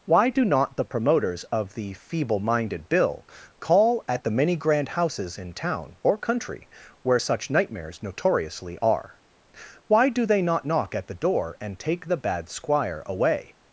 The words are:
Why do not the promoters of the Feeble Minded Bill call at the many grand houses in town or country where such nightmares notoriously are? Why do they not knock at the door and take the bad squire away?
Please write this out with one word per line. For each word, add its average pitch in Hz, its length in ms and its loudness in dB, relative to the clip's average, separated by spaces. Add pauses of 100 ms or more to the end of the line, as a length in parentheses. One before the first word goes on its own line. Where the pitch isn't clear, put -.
Why 190 260 4
do 269 120 2
not 143 340 2
the 131 80 0
promoters 113 600 0
of 104 300 -4
the 101 180 -8
Feeble 113 460 -2
Minded 107 500 -2
Bill 127 380 0 (320)
call 214 480 4
at 127 160 -2
the 110 80 -2
many 151 240 2
grand 147 340 0
houses 113 480 -4
in 87 160 -10
town 101 500 -8
or 190 140 4
country - 500 -6 (360)
where 127 160 4
such 117 340 -2
nightmares 104 500 -2
notoriously 92 760 -2
are? - 420 0 (680)
Why 226 220 6
do 240 160 0
they 202 160 2
not 170 240 0
knock 143 300 0
at 95 140 -4
the 98 60 -8
door 113 440 -2
and 101 200 -8
take 170 280 -4
the 175 100 0
bad 90 320 -4
squire 113 580 -2
away? 117 500 -2 (160)